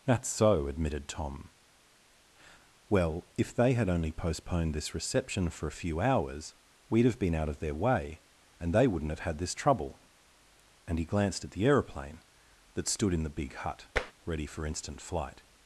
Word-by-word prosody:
"That's 125 Hz, -5 st, +3 dB
so," 105 Hz, -10 st, +5 dB
admitted 75 Hz, 0 st, -4 dB
Tom. 70 Hz, -3 st, -8 dB, 1.4 s
"Well, 90 Hz, -3 st, +2 dB
if -, -, 0 dB
they 125 Hz, +2 st, +5 dB
had 120 Hz, -4 st, +2 dB
only 85 Hz, -3 st, +1 dB
postponed 80 Hz, 0 st, -2 dB
this 75 Hz, -, -4 dB
reception 90 Hz, -4 st, 0 dB
for 80 Hz, -1 st, -6 dB
a 75 Hz, -, -9 dB
few 85 Hz, -3 st, -3 dB
hours 80 Hz, -, +1 dB, 0.3 s
we'd 115 Hz, +2 st, +6 dB
have 125 Hz, -5 st, +4 dB
been 90 Hz, -5 st, +2 dB
out 80 Hz, -1 st, -1 dB
of 75 Hz, -, -5 dB
their 75 Hz, -3 st, -4 dB
way, 75 Hz, -, +1 dB, 0.4 s
and 85 Hz, 0 st, -2 dB
they -, -, +8 dB
wouldn't 75 Hz, +1 st, -1 dB
have 80 Hz, -, -6 dB
had 80 Hz, -2 st, -2 dB
this 90 Hz, +2 st, -2 dB
trouble," 65 Hz, -, +1 dB, 0.9 s
and 85 Hz, -, -2 dB
he 85 Hz, -, -1 dB
glanced 100 Hz, +1 st, +1 dB
at -, -, -11 dB
the 100 Hz, +8 st, +1 dB
aeroplane, 80 Hz, -, +2 dB, 0.5 s
that -, -, -5 dB
stood 100 Hz, -4 st, +3 dB
in 85 Hz, -, +1 dB
the 80 Hz, -, -3 dB
big 70 Hz, -2 st, -7 dB
hut, -, -, -7 dB, 0.4 s
ready 80 Hz, -3 st, -4 dB
for 75 Hz, +2 st, -7 dB
instant 75 Hz, -, -6 dB
flight. -, -, -6 dB
80 Hz, 175 wpm, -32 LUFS, 75-95 Hz, 1.4 s, they